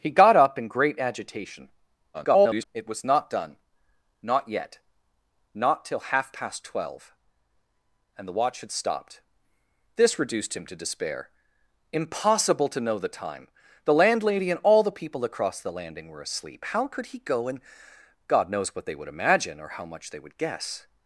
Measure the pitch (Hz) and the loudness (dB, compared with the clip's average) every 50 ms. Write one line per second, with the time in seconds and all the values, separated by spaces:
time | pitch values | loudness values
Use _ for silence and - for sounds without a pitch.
0 | - 160 - 180 190 220 220 170 139 135 - 135 117 107 - 123 143 151 - - | -6 2 8 8 10 10 12 10 8 8 6 -6 -8 -4 0 2 2 2 0 -2
1 | 127 123 117 - 101 - - 110 95 - - - 65 - _ _ _ _ _ _ | -4 -4 -4 -6 -12 -10 -10 -10 -10 -10 -14 -18 -20 -20 _ _ _ _ _ _
2 | _ _ - 78 73 - 135 196 202 - - 110 110 _ _ 117 110 - 110 - | _ _ -14 -4 2 4 6 6 6 6 2 -2 -6 _ _ -12 -10 -8 -10 -6
3 | - 127 139 151 - - - 101 82 78 71 _ _ _ _ _ _ _ _ _ | 0 2 2 2 2 -2 -4 -4 -4 -6 -12 _ _ _ _ _ _ _ _ _
4 | _ _ _ _ - 110 123 135 - 117 107 95 71 - - _ _ _ _ _ | _ _ _ _ -4 0 0 0 0 -2 -6 -6 -6 -8 -16 _ _ _ _ _
5 | _ _ _ _ _ _ _ _ _ _ _ 104 117 135 156 - - - 147 113 | _ _ _ _ _ _ _ _ _ _ _ -2 0 0 0 -2 -4 -8 -8 -8
6 | - - - 135 131 - - - 131 104 - - - - - 107 85 71 69 - | -4 0 0 0 0 -2 -10 -10 -10 -10 -10 -14 -16 -8 -6 -6 -6 -6 -10 -14
7 | - - _ _ _ _ _ _ _ _ _ _ _ _ _ _ _ _ _ _ | -20 -20 _ _ _ _ _ _ _ _ _ _ _ _ _ _ _ _ _ _
8 | _ _ _ - 98 92 90 104 117 127 - - - 104 - - - 101 80 69 | _ _ _ -14 -12 -6 -2 -2 -2 -2 -4 -6 -14 -10 -10 -6 -4 -4 -4 -4
9 | - _ - - _ _ _ _ _ _ _ _ _ _ _ _ _ _ _ - | -8 _ -20 -20 _ _ _ _ _ _ _ _ _ _ _ _ _ _ _ 2
10 | 233 226 - - 151 117 120 110 101 - - 98 85 - 92 80 85 - - _ | 2 4 4 -2 -4 -2 -2 -6 -6 -6 -10 -12 -12 -12 -14 -10 -10 -10 -6 _
11 | 90 80 71 64 - _ _ _ _ _ _ _ _ _ _ _ _ _ - 156 | -6 -6 -6 -8 -10 _ _ _ _ _ _ _ _ _ _ _ _ _ -6 -6
12 | 165 160 - - - 214 220 208 - - 170 131 147 139 - 139 117 113 110 101 | -6 -6 -8 -2 2 2 2 2 2 0 2 2 0 -2 0 -4 -4 -2 -2 -2
13 | 90 92 - - 95 80 73 65 65 _ _ _ _ _ _ _ _ 151 147 156 | -4 -8 -8 -8 -12 -10 -12 -12 -18 _ _ _ _ _ _ _ _ 4 6 6
14 | 180 214 233 226 208 214 202 196 190 180 175 - - 202 214 214 208 208 202 - | 6 6 6 2 0 0 0 0 -2 -2 -2 2 4 6 6 6 6 2 -2 -6
15 | 165 151 - 139 120 113 - - 110 95 - - - 95 85 90 87 82 80 80 | -12 -10 -6 -4 -4 -4 -2 -2 -2 -2 -2 -6 -10 -8 -8 -8 -10 -10 -12 -14
16 | 80 80 78 73 73 - - - - 78 - - - - - 214 262 277 - - | -16 -16 -16 -14 -10 -10 -10 -8 -10 -12 -16 -12 -10 -4 -2 -2 -2 -2 -6 -10
17 | 240 - - 247 _ - 135 117 117 127 135 127 _ - - - - - - - | -10 -10 -14 -14 _ -2 -2 -2 -2 -4 -8 -10 _ -20 -20 -20 -20 -20 -20 -20
18 | - _ _ _ _ - 147 117 92 85 101 101 95 - _ 92 - - 80 71 | -20 _ _ _ _ 2 2 2 2 2 -2 -2 -2 -4 _ -8 -10 -8 -10 -10
19 | 73 73 73 80 98 147 185 185 - 85 76 73 78 76 - - 90 82 82 80 | -12 -14 -10 -2 2 2 2 2 0 -6 -12 -14 -14 -14 -12 -12 -12 -12 -14 -14
20 | - - - 76 73 73 _ - 151 160 101 - - - - - - _ _ _ | -14 -14 -16 -16 -16 -18 _ -8 -6 -6 -6 -8 -10 -12 -12 -14 -16 _ _ _
21 | _ | _